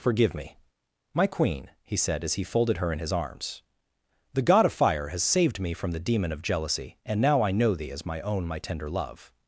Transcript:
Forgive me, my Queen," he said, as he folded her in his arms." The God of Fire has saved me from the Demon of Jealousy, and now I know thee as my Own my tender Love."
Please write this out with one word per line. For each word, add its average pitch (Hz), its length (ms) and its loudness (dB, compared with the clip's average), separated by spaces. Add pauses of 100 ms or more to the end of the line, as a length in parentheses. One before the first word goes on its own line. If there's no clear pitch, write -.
Forgive 113 320 4
me, 73 240 -10 (560)
my 185 140 2
Queen," 82 420 0 (140)
he - 120 -4
said, 78 280 -2
as 80 100 -4
he 95 100 -4
folded 113 340 0
her 85 140 0
in 78 60 -2
his 80 160 -4
arms." - 480 -6 (720)
The 135 80 0
God 190 240 6
of 170 60 2
Fire 78 380 2
has 85 140 -4
saved 170 360 2
me 90 140 -2
from 87 180 -4
the 82 80 -2
Demon 92 320 0
of 78 100 -6
Jealousy, - 640 -4
and 107 140 -2
now 135 220 4
I 101 100 2
know 107 240 2
thee 76 160 -6
as 71 140 -10
my 80 160 -6
Own 98 260 -2
my 82 120 -4
tender 76 300 -6
Love." 76 440 -8 (140)